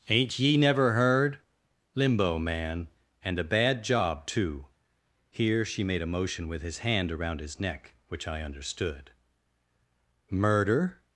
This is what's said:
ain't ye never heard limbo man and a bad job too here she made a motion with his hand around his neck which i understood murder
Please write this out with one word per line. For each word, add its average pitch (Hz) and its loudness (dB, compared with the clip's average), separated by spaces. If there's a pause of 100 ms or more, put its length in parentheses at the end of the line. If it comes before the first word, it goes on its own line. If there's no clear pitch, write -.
ain't 117 2
ye 143 4
never 135 4
heard 131 2 (560)
limbo 101 2
man 82 -4 (360)
and 92 -2
a 87 -2
bad 113 2
job 92 0
too 78 -2 (640)
here 113 0
she 107 -4
made 92 0
a 82 -2
motion 87 -4
with 82 -6
his 85 -8
hand 98 0
around 82 -4
his 76 -12
neck 90 -6 (140)
which - -8
i 78 -6
understood 71 -8 (1160)
murder 107 2 (140)